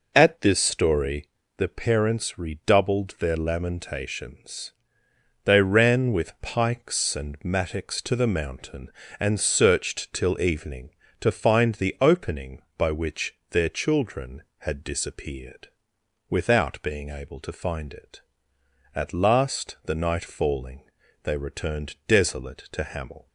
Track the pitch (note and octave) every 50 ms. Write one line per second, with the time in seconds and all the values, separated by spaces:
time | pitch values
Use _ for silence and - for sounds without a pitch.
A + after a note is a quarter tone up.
0 | _ _ _ C3+ D#3 E3 - _ - G#2 F#2 - - - - - F#2 E2 D2+ D2
1 | C#2 C#2 C#2+ D2 - _ _ _ _ _ _ - F#2+ F2+ _ - - A#2+ A2+ A2
2 | G#2+ A2 A2+ A2+ - - - - F2 D#2+ D2+ D2+ _ - G#2 G2 F#2 F#2+ G2 G2+
3 | G2 F#2 - _ F2+ E2+ E2 D#2+ D#2+ D#2+ E2 E2+ F2 F2 F2 F2 - - D2+ C#2
4 | C2+ - - - C2+ A#1+ - _ _ - - - - - _ _ _ _ _ _
5 | _ _ _ _ _ _ _ _ _ - G2+ G2+ G2 F#2+ G2 A2 A#2 A#2+ A#2+ B2+
6 | B2+ B2+ A2 F2 D2+ - - _ - - - A#2+ A#2 A#2 B2 - _ - - -
7 | - - - C#2+ D2 D2 D2 - - F2 F#2 F#2+ F#2 - - G2 - - - -
8 | _ - B2+ A#2+ B2 A#2 F#2+ D#2+ D2 C2+ C2 - - - - C#2 C2 - _ -
9 | - - - - G2+ G#2 G#2+ G2 - - - - A#2+ G2 F2+ E2 - - - -
10 | - _ - - G2+ F2+ F#2 - F2 F#2 D#2+ D2+ - D#2 C#2 B1+ B1+ - _ _
11 | _ _ _ _ - A2+ - - - A#2 A2 A2+ A#2+ A#2 G#2+ - G2 F#2+ - _
12 | C3 D3 F3 F3 - - D#2+ C#2 C2+ C2 C2+ - _ _ _ - E2+ D#2+ D#2 D#2
13 | E2 D#2 - - - - _ _ _ _ - F2 E2 D#2+ - - - D3+ D#3 D3+
14 | B2 - - D#2+ C2 B1 C2 C#2 - _ _ _ - D#2+ D2 C#2+ - C#2 C#2 -
15 | - C#2 - - - D2 C#2 C2 B1+ B1 - - - _ _ _ _ _ _ _
16 | _ _ _ _ _ _ - F2+ - - A#2+ A2+ E2 C#2 - - - - D2+ D2
17 | C#2+ D2 D2 C#2+ C#2 C2+ D2 C2+ - - D#2 - - F2+ E2+ D#2+ D2+ C#2 - -
18 | - _ - - _ _ _ _ _ _ _ _ _ _ _ _ _ _ _ D#2+
19 | D2+ - - F2 F#2 G#2 A#2 B2+ C#3 C3+ - - - - - _ _ - D#2+ D#2+
20 | E2+ E2+ E2+ E2+ - - - - E2 D2 C#2 C2 B1+ B1+ C2 C2+ _ _ _ _
21 | _ _ _ _ _ - D2+ C#2+ C#2+ C#2+ _ - - D#2+ D2+ D2+ D2+ - - _
22 | _ - A2 G2+ F2+ - - C#2 B1+ C2 B1+ - - - - - D2+ - - D2+
23 | C2 A#1+ - - - _